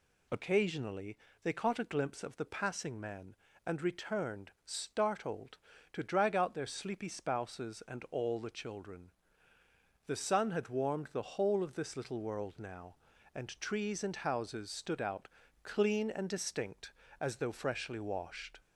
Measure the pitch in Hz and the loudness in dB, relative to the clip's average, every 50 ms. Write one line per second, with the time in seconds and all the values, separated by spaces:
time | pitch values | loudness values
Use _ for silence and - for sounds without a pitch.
0 | _ _ _ _ _ _ 120 - - - 185 208 214 180 160 151 123 107 98 98 | _ _ _ _ _ _ -4 -4 2 4 6 6 6 4 2 -2 -2 -2 -2 -4
1 | 98 104 107 _ - - - _ _ 165 160 - - 226 233 - 233 - - 147 | -4 -6 -8 _ -16 -20 -20 _ _ 0 0 4 4 4 4 4 -2 2 2 2
2 | 139 - - - - - - - 151 - - - 202 196 - - - 156 120 107 | 2 2 -2 -6 -8 -8 -4 -4 -6 -4 -2 0 0 0 0 -2 -4 -4 -4 -4
3 | 104 107 101 95 95 95 - _ _ _ _ - _ - 170 147 156 180 175 - | -4 -6 -6 -6 -10 -12 -16 _ _ _ _ -6 _ -2 -2 2 0 0 0 0
4 | - - 214 208 170 120 104 101 98 - - _ _ - - - - - _ 220 | -4 -2 0 0 0 0 -2 -4 -8 -14 -18 _ _ -8 -6 -6 -6 -4 _ 4
5 | 214 214 208 - - 135 107 101 107 - - - _ - - - - _ - - | 4 4 4 0 -2 -4 -4 -4 -8 -14 -16 -20 _ -20 -20 -20 -20 _ -6 -6
6 | 123 - 170 190 202 214 190 190 180 180 - 156 135 - - - - 196 202 - | -4 4 6 6 6 8 8 4 4 4 2 -4 -4 -4 -4 -6 -4 -4 -4 -4
7 | 208 175 - - _ - 127 120 120 - - - 123 113 110 - - - 127 123 | -6 -6 -6 -4 _ 2 2 2 2 -2 -4 -6 -6 -6 -6 -8 -10 -8 -8 -8
8 | - - - 131 120 117 117 113 113 113 - - - 120 107 101 95 101 95 90 | -8 -4 0 2 2 2 2 0 -2 -4 -6 -6 -8 -6 -8 -8 -8 -10 -12 -12
9 | 90 90 _ _ _ _ _ _ _ _ - _ _ _ _ _ _ _ _ _ | -14 -18 _ _ _ _ _ _ _ _ -20 _ _ _ _ _ _ _ _ _
10 | _ - 139 - - - 196 196 220 220 170 165 123 - 123 131 135 139 147 156 | _ -4 -2 -2 2 4 4 4 4 4 2 0 -2 0 0 2 4 4 2 0
11 | 151 - - 127 110 - - - 196 202 208 196 185 151 131 - 151 - - 131 | -2 -2 -4 -4 -4 -2 0 4 4 6 6 4 2 0 -2 -4 -4 -4 -4 -8
12 | 117 - 127 113 107 110 107 104 104 98 - - 107 98 92 87 87 90 - _ | -4 -4 -4 -2 0 0 0 0 -2 -4 -6 -8 -8 -8 -8 -8 -10 -12 -16 _
13 | _ - - - - - _ - 123 - - - - - 202 214 208 208 208 185 | _ -20 -20 -20 -20 -10 _ -8 -8 -8 -8 -8 -4 -2 0 0 0 0 0 0
14 | - 196 185 - - 160 131 120 113 - - 113 104 101 - - - - 165 143 | -2 -2 -4 0 2 2 2 2 0 -2 -4 -6 -6 -6 -8 -6 -2 -2 0 0
15 | 117 101 98 98 - - - - - - _ _ _ - - - 208 208 208 214 | 2 0 0 -2 -8 -14 -20 -20 -20 -20 _ _ _ -2 4 4 6 6 6 4
16 | 214 220 - - 196 185 202 185 - - - - 117 95 - _ - - - - | 2 0 0 -2 -2 -2 -2 -2 -4 -2 0 -2 -2 -2 -6 _ -16 -16 -16 -20
17 | - - - - 151 135 113 - 143 120 110 - - 139 120 - - - 120 113 | -20 -20 -6 -2 -2 -2 0 0 -2 -2 -2 0 -2 0 0 0 -4 -4 -4 -4
18 | 104 101 98 92 87 - - - - - - - _ _ _ | -2 -2 -2 -2 -2 -6 -10 -12 -12 -12 -14 -18 _ _ _